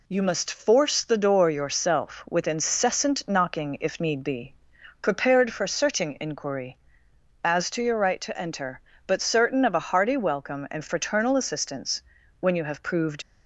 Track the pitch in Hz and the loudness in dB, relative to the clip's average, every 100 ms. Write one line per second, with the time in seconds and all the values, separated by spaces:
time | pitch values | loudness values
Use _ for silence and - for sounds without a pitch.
0 | _ 190 190 165 - - - 247 294 - | _ 0 0 0 -4 -4 4 6 6 0
1 | - 226 202 196 170 147 143 - 180 151 | 0 2 4 6 4 2 -2 -2 2 0
2 | 110 - - 170 165 156 - - 247 - | 0 -12 -2 -2 0 -2 -2 0 0 2
3 | 285 277 - 196 170 - 147 139 156 - | 0 0 0 0 0 -2 -6 -4 -6 -2
4 | 165 143 143 127 - - _ _ - _ | -4 -2 -4 -6 -8 -20 _ _ -20 _
5 | - 196 254 254 247 - 196 - 285 - | -2 0 4 4 4 -2 -4 0 -2 0
6 | 160 139 156 147 143 139 127 - _ _ | -4 -6 -8 -6 -6 -6 -8 -14 _ _
7 | _ _ _ _ 165 175 175 - 240 226 | _ _ _ _ 0 2 0 -2 -2 2
8 | 190 - - - 170 - 131 131 _ _ | 0 0 -6 -8 -8 -6 -8 -10 _ _
9 | - 190 - 233 233 262 254 170 - 185 | -2 -2 2 4 4 4 2 0 2 2
10 | 202 277 185 143 - 143 143 156 - 170 | 2 2 0 -2 -6 -10 -6 -8 -4 -4
11 | - 208 233 269 233 147 - 135 - - | -2 0 2 0 0 -6 -6 -8 -6 -8
12 | - _ _ _ 185 175 147 143 - 175 | -10 _ _ _ 0 0 -4 -6 -4 -2
13 | 160 147 - _ | -2 -4 -14 _